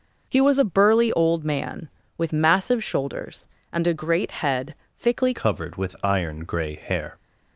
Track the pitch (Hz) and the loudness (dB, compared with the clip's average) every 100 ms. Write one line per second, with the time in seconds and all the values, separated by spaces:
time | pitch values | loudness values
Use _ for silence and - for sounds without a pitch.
0 | _ _ _ 262 269 269 214 - 208 226 | _ _ _ 2 4 4 2 4 4 4
1 | 233 - 165 165 151 143 117 - 156 _ | 2 2 2 2 0 -2 -4 -8 -12 _
2 | _ - 165 156 156 190 - 240 - 151 | _ -6 -2 2 4 2 2 -2 0 -2
3 | 135 - - - - _ _ 170 170 160 | -2 -6 -10 -14 -20 _ _ -2 0 -2
4 | 160 170 220 - 147 131 139 - _ _ | -2 -2 -2 -4 -2 -2 -6 -14 _ _
5 | 233 240 254 247 110 87 80 85 95 - | -2 0 -2 2 0 0 -6 -4 -4 -2
6 | 98 98 82 78 82 85 78 76 - 87 | 0 0 0 -6 -4 -2 -2 -6 -4 -4
7 | 76 - _ _ _ | -4 -14 _ _ _